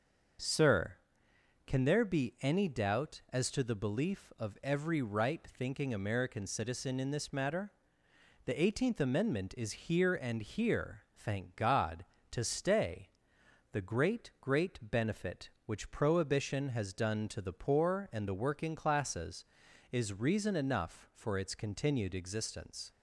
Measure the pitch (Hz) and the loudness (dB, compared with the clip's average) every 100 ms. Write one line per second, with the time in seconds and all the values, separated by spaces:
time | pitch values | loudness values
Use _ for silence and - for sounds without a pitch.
0 | _ _ _ - - - 156 98 - - | _ _ _ -8 -4 6 6 6 2 -10
1 | _ _ _ _ _ _ - 135 127 202 | _ _ _ _ _ _ -2 2 4 4
2 | 214 175 120 _ 135 175 196 120 101 110 | 4 2 0 _ 0 2 0 2 2 2
3 | 151 - - 127 123 - 120 107 104 104 | 0 -10 -4 -2 0 0 0 0 -2 0
4 | 170 196 - - 107 - 135 143 156 165 | -2 -4 -10 -8 -8 -6 -2 -2 0 0
5 | 117 104 120 - - - 127 - 139 107 | 0 2 2 0 -10 -6 -4 -2 -2 0
6 | 101 117 127 110 98 - 113 123 135 131 | 0 0 0 -2 -6 -4 -4 -4 -2 -2
7 | 135 147 - 143 135 170 202 _ _ _ | 0 -2 -4 -2 -2 -2 -6 _ _ _
8 | _ _ - _ - 127 185 - 254 - | _ _ -20 _ -4 2 2 4 0 2
9 | 131 139 220 113 95 - 107 - - 170 | 2 4 2 0 -4 -4 -6 -6 0 4
10 | 185 180 127 113 107 - 226 120 87 95 | 4 2 -2 -4 -4 -2 2 2 -2 -10
11 | _ _ - 98 90 - 113 131 85 82 | _ _ -4 -4 -6 -2 2 4 2 -4
12 | - _ _ - 113 - - 214 104 87 | -14 _ _ -4 -4 -2 2 2 2 -4
13 | - _ _ _ - _ _ 107 90 113 | -14 _ _ _ -20 _ _ -6 -2 2
14 | 165 233 - _ - 139 185 - 110 120 | 2 0 -10 _ 0 2 2 -6 -2 0
15 | 110 98 90 - - _ - 107 - - | 2 -2 -6 -8 -16 _ -6 -6 -6 0
16 | 147 170 143 139 - 139 139 120 101 - | 2 4 2 0 0 -2 -2 -2 -4 -2
17 | 110 107 107 - 92 - - 143 170 190 | 0 0 -2 -4 -6 -6 2 2 4 0
18 | 196 110 101 95 131 147 160 156 156 147 | -4 -6 -4 -2 -2 -2 -4 -2 0 2
19 | 135 87 85 85 - _ - - _ 127 | 0 -4 -6 -10 -18 _ -20 -20 _ -2
20 | 107 98 127 208 208 180 135 127 - - | -2 0 2 2 2 0 0 0 -2 -8
21 | - - 113 98 98 - 107 101 147 139 | -20 -8 -2 -2 -2 -6 -6 0 0 2
22 | 95 92 90 107 - - - - - _ | 0 -2 -4 -6 -6 -8 -12 -12 -14 _